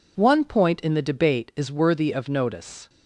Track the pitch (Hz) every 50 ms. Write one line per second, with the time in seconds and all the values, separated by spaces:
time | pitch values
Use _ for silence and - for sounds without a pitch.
0 | _ _ _ - 202 247 294 311 294 - - 226 185 170 170 - - 160 156 156
1 | 139 151 139 123 170 156 135 120 117 - _ - 147 123 143 147 160 165 170 147
2 | 156 151 - 135 120 139 139 139 127 120 101 85 - - - - - _ _ _
3 | _